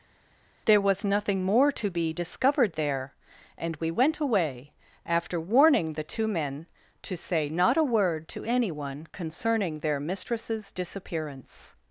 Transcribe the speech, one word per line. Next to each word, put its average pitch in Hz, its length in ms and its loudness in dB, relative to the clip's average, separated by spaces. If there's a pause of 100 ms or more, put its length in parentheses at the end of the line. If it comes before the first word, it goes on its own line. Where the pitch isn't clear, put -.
(640)
There 208 160 6
was 196 240 2
nothing 196 380 0
more 240 300 4
to 202 180 -2
be 165 220 0
discovered 220 600 0
there, 139 400 -2 (440)
and 160 200 -6
we 165 140 -2
went 254 280 2
away, 165 540 0 (320)
after 170 340 -2
warning 202 540 4
the 151 100 -4
two 220 240 -2
men 156 400 -2 (340)
to - 140 -6
say 156 340 -2
not 180 280 4
a 320 60 4
word 185 460 0
to - 140 -8
anyone 160 680 -2
concerning 175 680 -2
their 151 200 0
mistress's 214 720 -4
disappearance. - 1040 -6 (160)